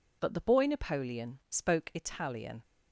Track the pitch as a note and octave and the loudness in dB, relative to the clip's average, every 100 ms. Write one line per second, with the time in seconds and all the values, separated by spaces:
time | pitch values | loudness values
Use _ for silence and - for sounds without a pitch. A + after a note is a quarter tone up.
0 | _ _ E3+ E3+ - C4 C#4+ D4 - D3 | _ _ -2 -2 4 6 6 0 -2 -2
1 | B2+ A#2+ A#2 C3+ _ - - E3 - E3 | -2 -6 -8 -10 _ -4 2 2 0 -10
2 | - - D3+ A#2 A2+ A2+ - _ _ | -8 -6 -6 -6 -8 -12 -14 _ _